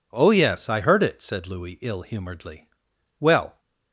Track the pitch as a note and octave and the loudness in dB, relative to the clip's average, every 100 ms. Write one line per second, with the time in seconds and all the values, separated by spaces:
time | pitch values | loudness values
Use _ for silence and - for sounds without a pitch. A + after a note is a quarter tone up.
0 | _ A2 E3+ G#3 C#3 F#2 - A2 G2+ G3+ | _ 2 4 6 2 0 -4 -2 2 2
1 | C#3+ - - G2+ F2+ F#2 F2+ F2 B2 G2 | 2 -2 -8 -8 -6 -10 -10 -10 -8 -8
2 | - A2 F2+ F2 F2 D#2 _ _ _ _ | -8 -10 -10 -12 -14 -18 _ _ _ _
3 | _ _ D3 D3+ D#2 _ _ _ _ | _ _ 2 2 0 _ _ _ _